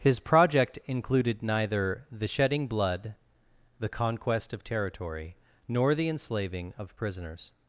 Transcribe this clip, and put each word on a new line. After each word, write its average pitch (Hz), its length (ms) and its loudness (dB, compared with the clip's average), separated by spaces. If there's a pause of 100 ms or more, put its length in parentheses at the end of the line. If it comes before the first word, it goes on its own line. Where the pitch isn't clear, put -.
His 135 180 4
project 156 680 4
included 123 560 0
neither 104 680 0
the 107 140 -6
shedding 139 400 0
blood, 107 480 0 (680)
the 113 80 -2
conquest 113 640 -2
of 107 120 -10
territory, 85 720 -6 (320)
nor 123 260 2
the 160 160 0
enslaving 95 680 -4
of 101 180 -12
prisoners. 87 560 -8 (160)